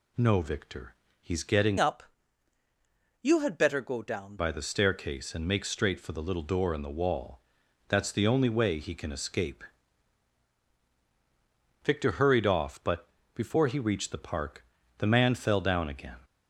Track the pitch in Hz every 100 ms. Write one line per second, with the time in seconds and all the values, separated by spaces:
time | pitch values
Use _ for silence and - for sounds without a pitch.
0 | _ - 117 98 76 73 - - - _
1 | _ _ - 85 - 104 104 101 156 -
2 | - _ _ _ _ _ _ _ _ _
3 | _ _ 254 330 285 165 151 139 117 120
4 | 107 107 98 101 82 76 - - 98 92
5 | - 69 - 82 85 101 - - 107 90
6 | - 80 80 87 78 92 92 76 71 76
7 | 90 73 - - _ _ _ _ _ 101
8 | - - 104 131 127 110 110 78 71 82
9 | 78 71 - - 80 71 - _ _ _
10 | _ _ _ _ _ _ _ _ _ _
11 | _ _ _ _ _ _ _ _ - 143
12 | 127 - 139 127 101 87 69 - - 87
13 | _ _ _ - 110 156 143 139 107 95
14 | - - - 85 73 - _ _ _ -
15 | 104 120 127 120 - 101 92 90 78 69
16 | - 67 _ _